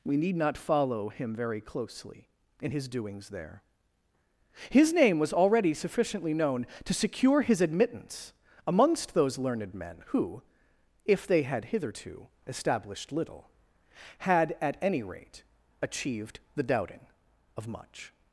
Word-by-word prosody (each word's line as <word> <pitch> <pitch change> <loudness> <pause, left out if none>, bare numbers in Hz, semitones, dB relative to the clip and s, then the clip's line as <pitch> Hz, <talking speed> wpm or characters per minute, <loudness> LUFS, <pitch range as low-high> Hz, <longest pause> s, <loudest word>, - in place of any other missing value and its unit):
We 140 - 0
need 175 +5 0
not 150 -3 0
follow 130 -9 0
him 110 0 -7
very 115 -2 -4
closely 105 - -10 0.3
in - - -4
his 145 -3 -4
doings 105 -6 -8
there. - - -13 1.1
His 310 +6 +7
name 250 - +6
was 155 -1 0
already 190 -1 +5
sufficiently 180 +1 -2
known 135 -6 0 0.2
to 195 - -1
secure 260 +8 +4
his 230 -6 +3
admittance 185 +9 0 0.3
amongst 315 +1 +4
those 135 -2 +2
learned 115 -7 -4
men 85 -2 -12
who, - - -2 0.6
if 200 -2 +3
they 170 -5 +4
had 135 0 -4
hitherto 225 -1 -7 0.2
established - - -4
little, - - -6 0.7
had 170 -3 +3
at 145 -3 -1
any 180 -9 0
rate 90 -3 -15 0.4
achieved 110 -2 -5 0.2
the - - -1
doubting - - -3 0.5
of 115 0 -10
much. 110 -4 -13
155 Hz, 135 wpm, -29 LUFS, 120-195 Hz, 1.1 s, His